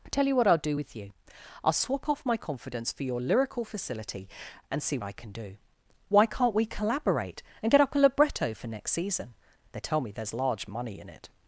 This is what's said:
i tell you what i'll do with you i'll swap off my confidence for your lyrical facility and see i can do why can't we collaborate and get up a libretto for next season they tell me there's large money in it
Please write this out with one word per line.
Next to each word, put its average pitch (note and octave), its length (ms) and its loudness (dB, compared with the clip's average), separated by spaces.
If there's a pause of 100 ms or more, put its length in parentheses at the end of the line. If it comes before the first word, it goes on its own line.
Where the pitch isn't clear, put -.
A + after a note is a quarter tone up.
i - 40 -14
tell - 180 2
you C#4 80 2
what A#3+ 120 4
i'll F3+ 100 8
do D3+ 200 0
with D3 200 -6
you G2+ 160 -10 (520)
i'll C3+ 80 6
swap - 360 -2
off D4 180 -2
my A#3 120 2
confidence A#2+ 540 -6
for - 120 -8
your B2 180 -2
lyrical A#3 420 2
facility A2 640 -8 (440)
and D3 100 -2
see - 220 -2
i G2+ 100 -6
can G#2 200 -12
do G2+ 220 -8 (540)
why G#3 180 6
can't A#3 280 0
we A3 100 4
collaborate G#3 800 -2 (200)
and A3+ 80 2
get C#4 100 8
up C4+ 140 2
a C#4+ 40 2
libretto C4+ 560 4
for - 120 -10
next A2 260 -6
season E3+ 380 -4 (420)
they G#2+ 80 -6
tell D#3 200 0
me A2+ 100 -4
there's G#2+ 220 -6
large B2 340 -2
money G#2+ 320 -6
in F#2 100 -12
it - 200 -18 (180)